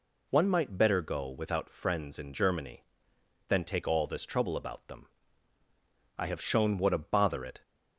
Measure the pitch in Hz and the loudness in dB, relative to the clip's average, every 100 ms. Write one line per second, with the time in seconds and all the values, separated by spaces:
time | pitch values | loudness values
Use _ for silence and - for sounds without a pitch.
0 | _ _ _ 143 196 180 135 92 110 95 | _ _ _ 2 4 0 -2 2 4 4
1 | 80 76 67 67 80 80 - - 95 85 | 0 -4 -4 -6 -2 -4 -4 -4 -2 -2
2 | 71 71 71 - 95 87 67 58 _ _ | -4 -10 -10 0 2 2 -6 -14 _ _
3 | _ _ _ _ _ 95 82 95 - 80 | _ _ _ _ _ 0 0 -2 0 0
4 | 76 76 - 127 107 78 65 58 - 60 | 0 -4 -4 -2 0 -2 -6 -12 -14 -16
5 | - _ _ _ _ _ _ _ _ _ | -16 _ _ _ _ _ _ _ _ _
6 | _ - 90 87 - 117 107 98 95 87 | _ -6 -4 -4 0 2 4 4 2 0
7 | 76 104 101 71 64 - _ _ _ | 0 2 2 0 -8 -12 _ _ _